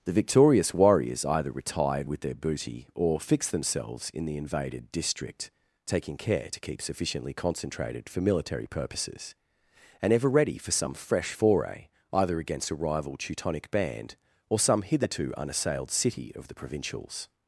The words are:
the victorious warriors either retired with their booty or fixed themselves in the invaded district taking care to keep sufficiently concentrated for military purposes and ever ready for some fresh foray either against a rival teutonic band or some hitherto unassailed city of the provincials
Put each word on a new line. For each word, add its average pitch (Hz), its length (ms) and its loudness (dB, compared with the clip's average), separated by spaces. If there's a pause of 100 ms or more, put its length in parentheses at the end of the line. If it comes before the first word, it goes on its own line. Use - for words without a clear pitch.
the 92 140 4
victorious 131 540 6
warriors 85 520 6
either 71 260 0
retired 69 580 -2
with 73 140 -4
their - 160 -4
booty 62 580 -4
or 82 240 2
fixed - 320 0
themselves 60 600 -4
in 82 160 -6
the 76 100 -4
invaded 69 560 -6
district - 580 -6 (340)
taking 78 320 -2
care - 340 -2
to - 100 -10
keep - 220 -8
sufficiently 69 500 -6
concentrated 67 760 -4
for - 140 -4
military 82 460 0
purposes - 680 -8 (680)
and 101 100 4
ever 120 160 4
ready 131 300 4
for - 120 -8
some 67 220 0
fresh - 400 -2
foray 80 600 2 (220)
either 90 280 2
against 76 320 -4
a 80 40 -2
rival 76 400 -2
teutonic 78 540 -6
band 65 460 -2 (340)
or 110 80 2
some 104 240 4
hitherto 92 560 0
unassailed 69 540 -4
city - 420 -2
of - 140 -14
the - 80 -14
provincials - 720 -8 (200)